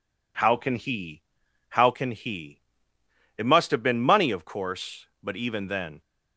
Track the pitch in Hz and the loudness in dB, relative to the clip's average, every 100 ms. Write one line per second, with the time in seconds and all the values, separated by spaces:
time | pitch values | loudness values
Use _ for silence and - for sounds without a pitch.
0 | _ _ _ - 110 120 135 120 - 113 | _ _ _ 0 2 2 -2 -4 -6 -8
1 | 85 76 _ _ _ _ _ - 123 - | -10 -16 _ _ _ _ _ 4 4 4
2 | 131 110 123 95 73 - _ _ _ _ | -8 -6 -8 -10 -12 -20 _ _ _ _
3 | _ _ _ - 117 160 - 131 123 117 | _ _ _ -6 4 4 4 0 0 2
4 | 131 208 156 92 - 104 92 92 - - | 4 4 4 -2 -6 -6 -6 -6 -10 -16
5 | - _ 101 98 120 107 95 98 85 73 | -20 _ -10 -6 -6 -4 -4 -4 -6 -12
6 | _ _ _ | _ _ _